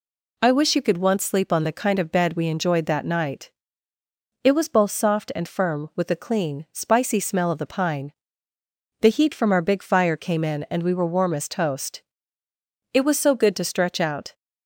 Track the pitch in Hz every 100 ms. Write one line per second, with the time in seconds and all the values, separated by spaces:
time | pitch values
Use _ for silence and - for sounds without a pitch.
0 | _ _ _ _ 240 262 302 302 - 175
1 | 185 196 - 190 190 165 160 - 202 196
2 | 160 180 175 170 165 160 180 170 160 147
3 | 165 170 151 135 - _ _ _ _ _
4 | _ _ _ _ 262 285 320 220 208 -
5 | 214 208 - - 170 - 180 151 151 -
6 | 170 175 - 220 160 143 160 - - 226
7 | 254 208 - 190 175 156 - - 180 147
8 | 143 _ _ _ _ _ _ _ _ _
9 | 226 220 302 - 220 185 170 196 - 185
10 | 175 156 - 160 160 147 - 170 170 180
11 | 170 180 185 147 - - 160 135 - -
12 | _ _ _ _ _ _ _ _ _ 269
13 | 269 285 294 254 214 185 175 - 180 -
14 | 160 143 - _ _ _